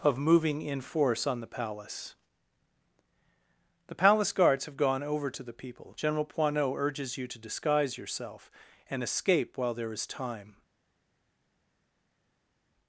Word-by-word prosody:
of 145 -4 +4
moving 155 0 +4
in 140 -3 -4
force 135 -2 +1
on 125 -4 -1
the 115 - -10
Palace. 105 -3 -7 1.7
The - - -11
Palace 200 +2 +6
Guards 150 -9 +4
have 145 -3 -13
gone 135 -1 +2
over 145 -1 -2
to 135 - -9
the 120 -2 -11
people. 125 +1 -14
General 150 0 0
Poineau 150 -3 0
urges 140 -2 -3
you 130 -1 -5
to 120 - -10
disguise 140 +4 0
yourself - - -8 0.4
and - - -3
escape - - +1
while 125 -2 0
there 115 -1 -5
is 110 - -3
time. 105 -5 -8
140 Hz, 135 wpm, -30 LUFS, 120-150 Hz, 1.7 s, Palace